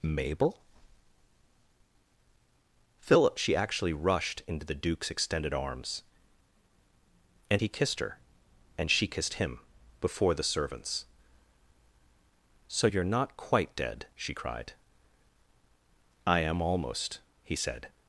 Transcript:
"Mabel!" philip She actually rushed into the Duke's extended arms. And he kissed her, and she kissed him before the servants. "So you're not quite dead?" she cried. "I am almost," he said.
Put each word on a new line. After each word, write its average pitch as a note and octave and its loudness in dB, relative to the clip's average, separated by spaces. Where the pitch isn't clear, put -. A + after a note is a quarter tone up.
"Mabel!" D#2 0
philip - 6
She - 2
actually F#2 0
rushed E2+ 0
into D#2 -4
the D#2 -6
Duke's D#2+ -2
extended D#2 -2
arms. C2+ -6
And G2+ 4
he G#2+ 0
kissed - -2
her, - -6
and E2 -2
she - 4
kissed - -4
him C2+ -2
before F2+ 4
the - -2
servants. - -4
"So - 0
you're G2 4
not A#2 -2
quite - 0
dead?" A#1 -6
she - -10
cried. A#1+ -8
"I F2 6
am D#2+ 0
almost," E2 -2
he - -4
said. - -6